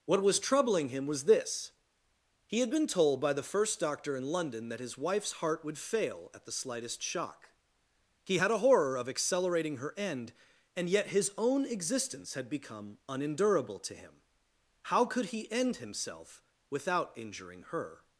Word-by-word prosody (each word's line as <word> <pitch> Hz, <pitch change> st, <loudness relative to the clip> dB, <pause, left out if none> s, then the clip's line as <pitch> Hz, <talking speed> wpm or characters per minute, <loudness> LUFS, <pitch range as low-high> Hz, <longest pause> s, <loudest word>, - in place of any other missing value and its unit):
"What 195 Hz, +4 st, +3 dB
was 195 Hz, -2 st, +6 dB
troubling 230 Hz, -, +3 dB
him 135 Hz, +2 st, -4 dB
was 150 Hz, +1 st, -2 dB
this. 465 Hz, +1 st, +4 dB, 0.8 s
He 220 Hz, -, 0 dB
had 255 Hz, -1 st, +2 dB
been 310 Hz, +3 st, +2 dB
told 145 Hz, -, +4 dB
by 145 Hz, 0 st, +2 dB
the 140 Hz, 0 st, -4 dB
first 215 Hz, +2 st, +1 dB
doctor 145 Hz, -3 st, -2 dB
in 130 Hz, +3 st, -5 dB
London 130 Hz, -11 st, -3 dB
that 115 Hz, +1 st, -7 dB
his 125 Hz, -1 st, -8 dB
wife's 190 Hz, +8 st, -1 dB
heart 160 Hz, -1 st, -2 dB
would 155 Hz, 0 st, -7 dB
fail 485 Hz, -, -3 dB
at -, -, -19 dB
the -, -, -13 dB
slightest 120 Hz, -2 st, -5 dB
shock. -, -, -5 dB, 0.7 s
He 185 Hz, -2 st, +2 dB
had 185 Hz, +5 st, +4 dB
a 225 Hz, -, +2 dB
horror 245 Hz, -, +6 dB
of 125 Hz, 0 st, -4 dB
accelerating 165 Hz, 0 st, +1 dB
her 150 Hz, +5 st, -7 dB
end, 130 Hz, -, -4 dB, 0.4 s
and 175 Hz, -1 st, -2 dB
yet 205 Hz, +1 st, +3 dB
his 200 Hz, 0 st, +2 dB
own 260 Hz, +6 st, +3 dB
existence 250 Hz, +4 st, -2 dB
had 130 Hz, -3 st, -7 dB
become 110 Hz, -8 st, -9 dB
unendurable 150 Hz, +9 st, +1 dB
to -, -, -7 dB
him. -, -, -20 dB, 0.6 s
How 245 Hz, -, +4 dB
could 250 Hz, 0 st, -1 dB
he 220 Hz, -1 st, -7 dB
end 245 Hz, +1 st, +1 dB
himself 100 Hz, -3 st, -8 dB, 0.3 s
without 175 Hz, +5 st, -1 dB
injuring 95 Hz, -5 st, -12 dB
her? -, -, -8 dB
170 Hz, 170 wpm, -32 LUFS, 135-215 Hz, 0.8 s, was